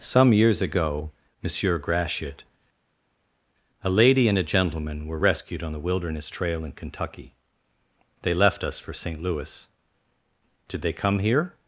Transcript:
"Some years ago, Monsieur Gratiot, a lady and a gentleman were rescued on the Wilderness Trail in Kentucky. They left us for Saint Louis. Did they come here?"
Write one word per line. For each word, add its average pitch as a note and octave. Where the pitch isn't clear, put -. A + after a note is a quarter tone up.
"Some B2+
years G#2+
ago, D#2
Monsieur F2
Gratiot, E2
a G2
lady A#2+
and G2+
a F#2
gentleman D#2
were D#2+
rescued F2
on D#2+
the D2+
Wilderness E2+
Trail E2
in D2+
Kentucky. -
They F2
left F#2+
us D2
for -
Saint D#2
Louis. D#2+
Did E2+
they E2+
come G2+
here?" B2+